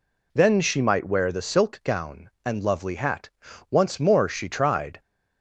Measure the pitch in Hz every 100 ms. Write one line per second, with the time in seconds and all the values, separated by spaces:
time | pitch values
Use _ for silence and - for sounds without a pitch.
0 | _ _ _ 139 202 202 165 143 117 98
1 | 95 98 92 90 - 175 208 - - 98
2 | 78 73 85 _ 120 110 101 90 92 90
3 | 139 95 - _ - - _ 151 190 -
4 | 156 196 92 - 95 - 143 92 73 -
5 | _ _ _ _